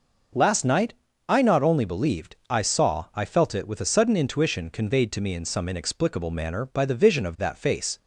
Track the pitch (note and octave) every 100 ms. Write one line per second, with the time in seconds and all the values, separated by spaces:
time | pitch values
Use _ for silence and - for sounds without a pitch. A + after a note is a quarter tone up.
0 | _ _ _ B2 F3 G#3+ B2+ D3 A#3 -
1 | _ _ - B3 A#3+ D#3+ D3+ D#3+ G2 F2+
2 | D3 F2 - - _ A#2 G2+ - C3+ D#2
3 | - - G#2 F3 D#3+ G2+ F#2 G#2+ - -
4 | A3+ G3+ C3+ C#3 D#3 - E2 - G#2+ C3+
5 | A#2 - G2+ F2 E2+ - F2+ F2+ - -
6 | E3 F#2 E2+ E2 D#2+ F2+ C3 C3+ C3+ A#2+
7 | G#3+ D#3 F2+ E2 F#2 - D3 G#2+ - -